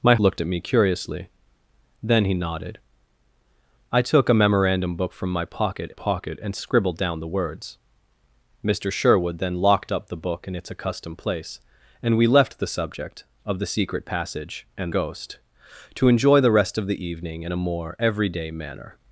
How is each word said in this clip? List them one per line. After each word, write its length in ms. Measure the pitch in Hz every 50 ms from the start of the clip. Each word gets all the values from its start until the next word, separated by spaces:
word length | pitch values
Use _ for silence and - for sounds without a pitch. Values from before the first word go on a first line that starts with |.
| -
My 120 | 123 120 110
looked 220 | 104 95 - -
at 80 | 82 82
me 120 | 92 87
curiously; 680 | - - - 120 104 95 90 - - - 82 85 90 - _ _ _ _ _ _ _ _ _ _ _ _ _ _
then 220 | - 110 117 113 104
he 100 | 98 95
nodded. 440 | 90 87 82 82 82 85 90 - - _ _ _ _ _ _ _ _ _ _ _ _ _ _ _ _ _ _ _ _ _ _
I 100 | - 123
took 260 | 123 - - 143 127 -
a 60 | 117
memorandum 640 | 110 107 104 104 98 95 95 95 92 90 90 87
book 160 | 85 92 90
from 180 | - - - 92
my 140 | 90 87 85
pocket 480 | - - - 110 98 - - 92 -
pocket 500 | - - - 107 95 87 - - 80 -
and 140 | - 104 95
scribbled 420 | - - _ - 120 95 92 85 82
down 220 | 95 87 85 80
the 80 | 80 82
words. 500 | 87 98 90 78 78 - - - - _ _ _ _ _ _ _ _ _ _ _ _ _ _ _ _ _ -
Mister 260 | 104 101 - - 98
Sherwood 480 | - - - 127 113 95 87 87 85 82
then 240 | 95 90 90 90
locked 300 | 92 101 101 95 - -
up 160 | 101 85 - _
the 80 | 90
book 320 | 80 85 90 85 - - -
in 80 | 92
its 140 | 87 - -
accustomed 480 | 90 - - - 87 - - 85 80 -
place, 420 | - 110 92 82 82 - - - _ _ _ _ _ _ _ _
and 160 | - 117 113 113
we 80 | 117
left 320 | 113 127 139 135 - - _
the 80 | 98
subject 580 | - - - 82 82 - - 76 - _ - - _ _ _ _
of 140 | 107 101 92
the 80 | 101 -
secret 360 | - 110 98 - - 82 -
passage 640 | - 92 87 82 - - - 78 85 - - - _ _
and 160 | - 95 85 82
ghost, 460 | 98 82 73 - - - - - _ _ _ _ _ _ - - - - _ -
to 120 | - 131
enjoy 340 | 127 120 113 123 139 143 143
the 100 | 131 123
rest 260 | 107 107 98 - -
of 80 | 110 101
the 180 | 95 101 - 90
evening 380 | 85 85 80 85 82 80 82
in 100 | 82 87
a 120 | 90 90 90
more 320 | 87 85 85 82 82 -
everyday 540 | - 117 117 104 104 107 95 85 85 80 80
manner. 460 | 80 80 76 71 67 52 - - - _ _ _